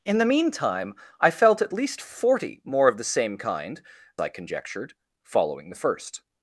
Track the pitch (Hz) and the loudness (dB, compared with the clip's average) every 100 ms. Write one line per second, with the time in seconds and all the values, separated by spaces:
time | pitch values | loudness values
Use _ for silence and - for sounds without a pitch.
0 | - 214 233 285 330 - 110 92 95 - | 0 2 4 4 2 0 -2 -2 -6 -10
1 | - _ 165 - 220 220 220 196 277 - | -20 _ 0 6 4 6 0 -2 -6 -6
2 | - - 233 262 135 - 135 135 135 107 | -16 -2 2 2 -2 -10 -4 4 4 4
3 | 113 - 110 98 113 82 80 151 - - | -2 -2 -2 -4 -4 -4 -6 -12 -16 -20
4 | _ - 78 - 82 76 - 98 123 - | _ -6 -6 -6 -8 -8 -8 -12 -12 -16
5 | _ _ _ 107 78 69 78 90 143 95 | _ _ _ 0 0 -4 -12 -4 -2 -2
6 | - - _ _ | -10 -18 _ _